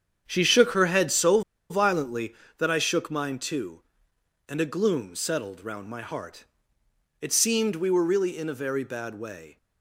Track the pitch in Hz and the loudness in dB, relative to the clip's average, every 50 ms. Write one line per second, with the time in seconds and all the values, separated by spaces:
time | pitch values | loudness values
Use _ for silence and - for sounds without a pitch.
0 | _ _ _ _ _ - - 185 175 - - 247 233 233 - 190 185 175 175 190 | _ _ _ _ _ -4 -2 2 4 6 6 6 6 6 6 2 2 4 4 2
1 | 180 139 - - - 170 190 220 202 _ _ _ _ _ 175 196 202 202 185 165 | 2 2 0 2 4 4 4 4 2 _ _ _ _ _ 0 2 2 2 2 0
2 | 139 123 120 117 117 110 - - - - _ _ 160 160 160 160 151 - - 165 | -2 -2 -4 -6 -6 -6 -8 -16 -20 -20 _ _ -2 0 0 0 0 0 0 -2
3 | - - 151 147 143 139 135 127 - - - 143 110 90 80 85 _ _ _ _ | -2 -2 -6 -4 -4 -4 -6 -6 -6 -6 -4 -4 -6 -6 -12 -16 _ _ _ _
4 | _ _ _ _ _ _ _ _ _ - 143 151 165 143 123 170 214 214 180 135 | _ _ _ _ _ _ _ _ _ -8 -4 -4 -4 -2 -2 2 2 2 2 2
5 | 104 90 85 - - - 160 147 110 98 95 87 92 110 107 101 98 104 117 117 | -2 -6 -8 -6 -4 -2 -2 -4 -4 -6 -12 -10 -10 -10 -10 -10 -10 -10 -10 -10
6 | 113 - 165 135 90 85 - - - _ _ _ _ _ _ _ _ _ _ _ | -10 -8 -10 -10 -10 -12 -16 -20 -20 _ _ _ _ _ _ _ _ _ _ _
7 | _ _ _ _ - 147 - - - 226 226 226 220 220 175 160 180 190 180 180 | _ _ _ _ -6 -2 2 2 2 4 2 2 2 0 0 0 0 2 4 4
8 | 170 165 196 202 190 180 165 156 160 156 143 123 143 135 135 139 131 113 123 117 | 4 4 2 2 2 0 -2 -4 -6 -6 -6 -4 -4 -2 -2 -2 -4 -4 -8 -8
9 | 117 113 107 104 113 110 98 85 80 76 73 _ _ _ _ _ | -8 -8 -10 -10 -12 -12 -12 -14 -16 -20 -20 _ _ _ _ _